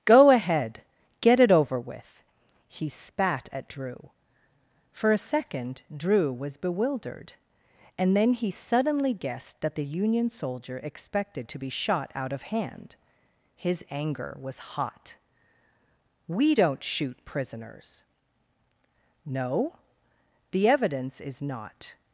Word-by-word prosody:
"Go 270 +5 +12
ahead, 155 - +2 0.4
get 240 +2 +8
it 250 -5 +9
over 145 -7 +5
with!" 120 - -14 0.4
He 155 - -6
spat 180 - -2
at 135 - -8
Drew. 130 -3 -11 0.8
For 215 - +2
a 215 -2 +1
second 130 - -3
Drew 170 -2 +2
was 140 +2 -8
bewildered, 215 - -3 0.6
and 185 +1 +3
then 225 +4 +5
he 235 -4 -2
suddenly 265 +7 +1
guessed 130 - -8
that 155 -1 -2
the 150 - -3
Union 220 +10 0
soldier 130 - -7
expected 155 - -6
to 145 - -8
be 135 0 -7
shot - - -1
out 130 0 -4
of 140 - -7
hand. 225 +1 -6 0.6
His 180 0 -3
anger 145 -2 -5
was 135 0 -10
hot. - - -6 1.1
"We 280 - +3
don't 150 - +3
shoot 135 -5 -2
prisoners!" 115 -5 -9 1.2
"No? 135 - -2 0.7
The 195 +2 +3
evidence 140 - +2
is 140 -1 -10
not 130 -7 -8
155 Hz, 120 wpm, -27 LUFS, 130-220 Hz, 1.2 s, Go